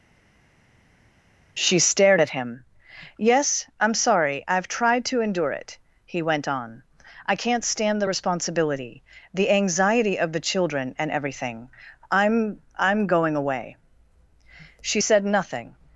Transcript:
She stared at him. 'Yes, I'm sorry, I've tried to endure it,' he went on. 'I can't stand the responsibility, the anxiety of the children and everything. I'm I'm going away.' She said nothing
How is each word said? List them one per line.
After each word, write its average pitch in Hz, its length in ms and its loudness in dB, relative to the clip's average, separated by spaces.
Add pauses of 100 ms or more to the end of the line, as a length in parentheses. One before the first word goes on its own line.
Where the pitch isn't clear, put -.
(1600)
She 180 200 4
stared 196 420 6
at 147 160 2
him. 123 300 -8 (500)
'Yes, 240 500 2 (140)
I'm 220 140 2
sorry, 160 520 2
I've 185 220 -2
tried 240 380 0
to 247 160 -2
endure 175 320 0
it,' - 240 -12 (260)
he 175 180 -6
went 151 280 -2
on. 120 320 -6 (440)
'I 202 100 0
can't 233 280 -2
stand 214 380 -2
the 196 80 0
responsibility, 160 960 -4 (280)
the 185 200 0
anxiety 202 680 2
of 165 140 -2
the 160 100 -4
children 147 560 -2
and 156 140 -2
everything. 131 580 -6 (400)
I'm 208 500 2 (160)
I'm 196 300 0
going 165 300 2
away.' 131 400 -4 (1040)
She - 180 -2
said 202 280 2
nothing 185 500 -2 (200)